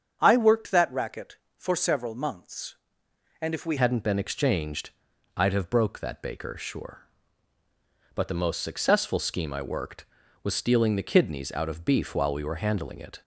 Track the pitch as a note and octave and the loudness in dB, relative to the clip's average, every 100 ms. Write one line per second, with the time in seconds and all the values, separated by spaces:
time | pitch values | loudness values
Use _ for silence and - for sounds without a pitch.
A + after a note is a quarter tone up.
0 | _ _ E3 B3 A3 A3 - F3+ E3 B2+ | _ _ 6 8 6 4 2 2 2 -2
1 | A2+ - G2+ - _ _ - F3 - C#3+ | -4 -8 -14 -18 _ _ -2 0 0 0
2 | A#2 A2+ D3 F#2 - - - - _ _ | -2 -4 -4 -6 -14 -14 -14 -16 _ _
3 | _ _ _ _ D#3+ D#3+ E3 C#3+ B2 A#2+ | _ _ _ _ -6 -4 -2 2 4 4
4 | G#2 G2+ - - C#3 F#2 D2+ D2+ - _ | 0 0 -2 0 0 0 -2 -8 -10 _
5 | _ _ _ - F#2+ G2 F2 A#2+ A2 - | _ _ _ 0 0 0 0 2 0 -2
6 | B1 A#1 A#1+ A#1 - - - - - - | -8 -6 -8 -8 -10 -10 -10 -10 -12 -16
7 | _ _ _ _ _ _ _ _ _ _ | _ _ _ _ _ _ _ _ _ _
8 | _ - F#2 F2 F2 - - - - G3+ | _ -4 -2 0 0 -2 -6 -2 2 2
9 | - F#2 - - D#2 C#2 C#2 D#2 C2+ - | 2 -4 -2 -4 -4 -6 -4 -6 -6 -12
10 | - _ _ _ G2+ - - A#2+ A2 G2+ | -20 _ _ _ -6 -2 2 4 4 2
11 | - F#3 G#2+ C#2+ C2+ - D#2+ D#2+ E2 C3 | 4 4 4 -4 -6 -4 -4 -2 0 0
12 | D2 - C#2+ C#2+ D2 E2 G#2+ G#2+ C#2+ - | 0 0 0 0 -4 -2 0 -2 -4 -10
13 | - - | -14 -16